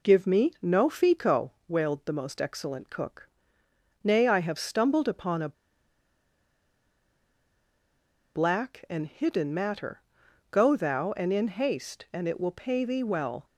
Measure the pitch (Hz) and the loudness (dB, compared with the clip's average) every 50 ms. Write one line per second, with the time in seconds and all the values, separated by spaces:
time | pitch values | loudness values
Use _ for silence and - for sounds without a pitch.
0 | _ 208 196 185 185 190 185 202 247 339 - _ - 175 175 190 240 311 - - | _ 8 6 6 6 4 4 4 4 2 0 _ -2 2 4 4 4 2 2 2
1 | 359 359 349 - - 208 147 120 117 131 _ _ _ - 170 165 156 151 147 147 | 4 4 4 2 2 2 2 2 0 -4 _ _ _ -2 0 0 0 0 -2 -4
2 | _ - 151 147 131 139 - - - 143 - - - 147 135 131 - _ - - | _ -6 -4 -4 -6 -6 -6 -6 -6 -6 -6 -8 -8 -8 -8 -8 -10 _ -8 -8
3 | 143 - _ - - _ _ _ _ _ _ _ _ _ _ _ _ _ _ _ | -8 -8 _ -18 -20 _ _ _ _ _ _ _ _ _ _ _ _ _ _ _
4 | - 202 208 220 240 247 208 185 165 170 156 - - - - 220 226 277 277 311 | 0 2 2 4 4 4 2 0 0 -2 -6 -6 -8 -4 0 0 2 2 2 2
5 | 285 240 202 - - 180 170 160 156 151 - _ _ _ _ _ _ _ _ _ | 0 0 -4 -4 -4 -4 -4 -2 -4 -6 -8 _ _ _ _ _ _ _ _ _
6 | _ _ _ _ _ _ _ _ _ _ _ _ _ _ _ _ _ _ _ _ | _ _ _ _ _ _ _ _ _ _ _ _ _ _ _ _ _ _ _ _
7 | _ _ _ _ _ _ _ _ _ _ _ _ _ _ _ _ _ _ _ _ | _ _ _ _ _ _ _ _ _ _ _ _ _ _ _ _ _ _ _ _
8 | _ _ _ _ _ _ _ 156 160 175 180 208 254 - - - - _ 175 160 | _ _ _ _ _ _ _ 0 2 2 2 0 -2 -6 -10 -20 -12 _ -6 -6
9 | 151 151 - - 294 330 - 202 151 143 151 175 196 208 202 - - 120 110 - | -6 -6 -6 -2 -2 0 0 0 -2 -2 -2 -4 -4 -4 -6 -6 -8 -12 -12 -14
10 | _ _ _ _ _ _ _ _ _ _ - 196 226 285 294 - 165 147 135 131 | _ _ _ _ _ _ _ _ _ _ 2 4 4 4 4 2 0 -2 -2 -2
11 | 156 196 - - 180 180 196 202 226 220 180 202 269 285 180 - - - - _ | -2 -4 -4 -2 -2 0 0 0 0 -2 -4 -4 -2 -2 -2 -4 -8 -12 -16 _
12 | - _ - 170 180 165 - - 180 180 - - - 254 254 254 254 233 254 262 | -16 _ -8 -4 -4 -4 -2 -2 -4 -6 -6 -6 -6 -4 -2 -2 -2 -2 -2 -2
13 | 254 214 190 160 143 123 117 - - _ _ | -2 -2 -2 -2 -2 -4 -6 -8 -12 _ _